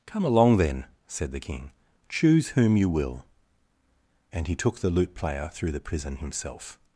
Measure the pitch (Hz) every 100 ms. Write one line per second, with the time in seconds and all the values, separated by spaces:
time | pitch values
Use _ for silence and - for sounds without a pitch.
0 | - 214 170 113 120 107 78 67 - _
1 | _ - 71 67 - 67 67 _ _ _
2 | _ - 160 160 139 - 113 107 95 80
3 | 67 64 - _ _ _ _ _ _ _
4 | _ _ _ 87 82 85 120 - 95 87
5 | 90 - 82 71 73 - 85 71 - 78
6 | 71 69 73 - 69 60 - - _